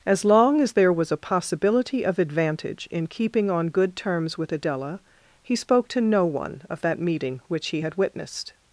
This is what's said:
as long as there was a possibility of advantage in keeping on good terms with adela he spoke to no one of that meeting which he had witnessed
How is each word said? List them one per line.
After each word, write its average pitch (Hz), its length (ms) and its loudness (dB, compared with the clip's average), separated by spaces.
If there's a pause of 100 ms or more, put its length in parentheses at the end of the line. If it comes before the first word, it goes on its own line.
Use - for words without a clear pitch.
as 196 220 2
long 233 360 6
as 247 100 0
there 185 200 4
was 165 200 0
a 156 120 -4
possibility 208 800 0
of 185 140 0
advantage 160 720 -2
in 165 160 -4
keeping 214 460 -2
on 170 180 0
good 185 260 0
terms 170 400 -2
with 165 160 -6
adela 147 480 -4 (440)
he 247 120 -2
spoke 247 340 2
to 254 120 -2
no 214 240 4
one 143 440 -4
of 165 120 -8
that 165 180 -2
meeting 143 480 -2
which 165 200 -4
he 156 140 -4
had 160 140 -6
witnessed - 580 -4 (200)